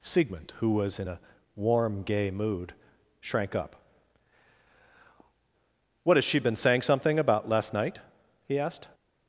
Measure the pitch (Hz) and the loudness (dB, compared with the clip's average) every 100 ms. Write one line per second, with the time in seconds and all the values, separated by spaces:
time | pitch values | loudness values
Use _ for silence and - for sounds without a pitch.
0 | - 180 135 87 - - 113 107 101 95 | 0 0 0 -4 -12 -4 0 0 -2 -4
1 | 92 87 - _ _ - 107 120 113 98 | -8 -10 -16 _ _ -4 0 2 0 -4
2 | 95 104 101 95 107 92 90 - _ _ | -2 -2 -2 -2 -4 -4 -8 -16 _ _
3 | _ _ - 113 98 101 78 - _ _ | _ _ -4 -4 -2 -6 -6 -16 _ _
4 | _ _ _ _ _ _ _ _ _ _ | _ _ _ _ _ _ _ _ _ _
5 | - _ - _ _ _ _ _ _ _ | -20 _ -20 _ _ _ _ _ _ _
6 | 165 160 117 147 117 110 131 123 - 139 | 4 4 4 0 0 2 2 4 2 2
7 | 156 151 131 107 110 110 - 104 127 - | 2 2 4 2 2 -2 0 -2 -4 -6
8 | - _ _ _ - 143 151 - - _ | -20 _ _ _ -4 -4 -4 -8 -18 _
9 | _ _ | _ _